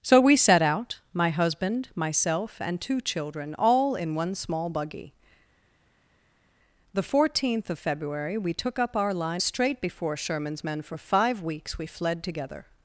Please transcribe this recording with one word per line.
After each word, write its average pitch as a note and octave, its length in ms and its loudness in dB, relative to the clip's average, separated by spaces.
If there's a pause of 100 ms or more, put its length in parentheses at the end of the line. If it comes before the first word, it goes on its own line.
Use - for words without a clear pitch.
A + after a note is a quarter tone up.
So B3+ 160 8
we C#4 160 8
set F3+ 280 6
out, F3+ 360 0 (140)
my E3+ 160 2
husband, F3 640 -2
myself, E3 640 -2
and F3 220 -4
two C4 200 -2
children, D3+ 580 -6
all B3+ 340 4
in D#3+ 220 -2
one E3+ 180 -2
small E3+ 340 -4
buggy. D3+ 460 -6 (1800)
The F#3+ 80 0
fourteenth C4+ 680 0
of E3 100 -4
February D3 580 -4
we F3+ 140 -2
took - 260 -4
up A#3+ 200 0
our G3+ 160 0
line E3+ 280 -2
straight - 400 -2
before E3 340 -4
Sherman's D3+ 480 -6
men D3+ 180 -4
for D#3+ 140 -12
five G#3 460 0
weeks D#3+ 360 -6
we D#3+ 80 -6
fled E3 380 -4
together. D3 420 -8 (180)